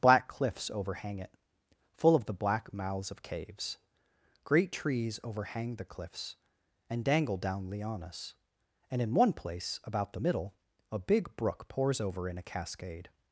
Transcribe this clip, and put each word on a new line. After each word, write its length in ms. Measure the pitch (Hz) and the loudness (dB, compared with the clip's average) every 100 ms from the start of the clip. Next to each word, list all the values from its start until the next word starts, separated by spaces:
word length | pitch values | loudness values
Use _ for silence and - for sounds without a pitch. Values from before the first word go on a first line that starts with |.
Black 260 | 127 127 - | 10 8 6
cliffs 440 | - 131 - - | -2 -2 0 -6
overhang 480 | 107 98 92 104 101 | -4 -4 -4 -6 -6
it, 120 | 92 _ _ _ _ _ _ | -8 _ _ _ _ _ _
full 220 | _ 160 | _ 6
of 100 | 156 | 6
the 80 | 110 | 2
black 400 | 98 101 110 - | 0 2 0 -2
mouths 380 | 101 95 98 95 | -6 -4 -4 -6
of 100 | 98 | -12
caves; 560 | - 85 85 101 - - _ _ _ _ _ _ | -8 -8 -8 -10 -10 -10 _ _ _ _ _ _
great 280 | - 156 190 | 4 4 4
trees 480 | - 156 127 113 110 | -2 -2 0 -2 -4
overhang 520 | 117 104 104 117 117 | -6 -6 -4 -4 -4
the 100 | 113 | -6
cliffs, 500 | 95 - 85 - - - _ _ _ _ _ | -8 -8 -10 -8 -10 -12 _ _ _ _ _
and 160 | 117 | 0
dangle 320 | 117 156 139 92 | 4 2 2 0
down 320 | 95 98 92 | -2 -2 -4
lianas; 640 | 104 107 107 87 - - - _ _ _ _ _ | -6 -6 -6 -8 -12 -14 -16 _ _ _ _ _
and 120 | 123 | -2
in 120 | 113 | 2
one 180 | 139 240 | 4 4
place, 480 | - - 87 - - | 2 -6 -8 -8 -10
about 300 | - 104 101 | -4 -4 -2
the 60 | - | -2
middle, 380 | 143 117 98 _ _ _ _ | 0 0 -4 _ _ _ _
a 80 | 107 | -8
big 360 | - 220 175 - | 2 2 2 -2
brook 320 | 110 - - | -2 -2 -8
pours 320 | - 135 135 | -2 0 0
over 280 | 101 92 90 | -2 -4 -6
in 100 | 87 | -6
a 40 | |
cascade. 680 | - 95 82 - 92 85 90 _ _ | -8 -8 -8 -10 -10 -10 -14 _ _